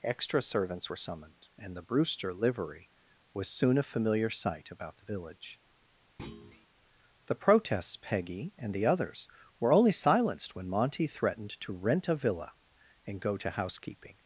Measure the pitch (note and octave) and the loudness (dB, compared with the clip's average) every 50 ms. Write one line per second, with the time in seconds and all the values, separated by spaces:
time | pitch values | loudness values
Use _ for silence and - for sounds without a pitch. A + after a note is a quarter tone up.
0 | - A#2 B2 - - - - C#3+ - - - G#2+ F#2+ F2+ F2+ F2+ - - F2 - | -2 -4 -2 -4 -4 0 0 0 0 2 0 0 0 0 -4 -8 -6 -8 -6 -6
1 | - - F2 D#2 D#2 D#2 - _ - _ _ - A2 G2 F2+ F2 E2+ - A2+ C#3 | -6 -6 -8 -10 -12 -20 -20 _ -20 _ _ -16 -14 -12 -12 -12 -6 0 2 2
2 | E3 - - - - F#2+ F2+ F#2 A2 B2 B2 A2+ F2 D2+ D2+ E2 E2 _ _ _ | 2 2 0 -4 -4 -6 -2 2 2 2 2 0 -6 -6 -8 -14 -18 _ _ _
3 | _ _ _ _ _ _ _ G2 F#2+ - - - C#3+ B2+ B2+ C#3+ C3+ - - A#2+ | _ _ _ _ _ _ _ -6 -4 -4 0 2 4 4 4 4 2 0 -2 0
4 | A2 A2 G#2+ A2 A2 A2 - - - G2+ E2 D2+ - - F2+ - F2 D#2+ - _ | 0 2 2 2 0 -2 -2 -2 -2 -2 -4 -4 -12 -16 -14 -12 -12 -14 -14 _
5 | - - G#2 F#2+ E2+ D#2+ D#2+ _ - - - _ _ _ _ _ _ _ _ _ | -10 -8 -8 -8 -8 -12 -14 _ -16 -16 -16 _ _ _ _ _ _ _ _ _
6 | _ _ _ - - - - - - - - - _ _ _ _ _ _ _ _ | _ _ _ -12 -12 -12 -12 -16 -20 -20 -20 -20 _ _ _ _ _ _ _ _
7 | _ _ _ _ _ - A#2 - - - G#3 A3+ - - A2 F#2 E2+ - - - | _ _ _ _ _ -6 -6 2 6 6 6 6 6 2 -2 -2 -2 -4 -6 -8
8 | - - A#2 G2 F2 F#2 F2+ F#2+ B2 G3 _ - B2 G#2 G2 G2 G#2 A#2+ F3 F3+ | -4 -2 -2 -2 -2 -4 -8 -8 -8 -10 _ -8 -6 -4 -2 2 4 4 4 2
9 | A#2 D#2+ - - - - - - - - _ _ A#2 A#2+ D3 F#3+ A#3+ A3 E3+ - | 0 -4 -4 -8 -8 -8 -12 -20 -20 -20 _ _ 4 6 6 8 8 6 4 6
10 | - D3 E3 A#3+ A#3+ G3+ - D2+ - - - F#2 F#2 F#2 F#2 G#2 A#2+ C#3 - - | 6 6 6 6 4 0 -2 -4 -8 -8 -8 -8 -6 -2 2 2 2 2 0 -2
11 | E3 D3+ - - - G#2 - A2+ G#2+ G#2 - _ - - G2 F2+ F#2 A2 C3+ F#3 | -2 -4 -2 0 0 0 0 -2 -10 -12 -10 _ -10 -10 -8 -2 2 2 2 2
12 | - - E3 D3 - A#2 F#2 E2 D2+ - - _ _ _ _ _ _ _ _ _ | 2 0 -2 2 2 0 0 0 -6 -12 -14 _ _ _ _ _ _ _ _ _
13 | _ - G2+ F#2 - G#2 G2+ F#2+ - F#2+ F#2+ A2 F#2+ F#2 - - - - G#2 _ | _ -10 -10 -2 -2 -2 -2 0 -4 -4 -2 -2 -4 -4 -6 -8 -10 -12 -14 _
14 | - - - _ _ | -20 -20 -20 _ _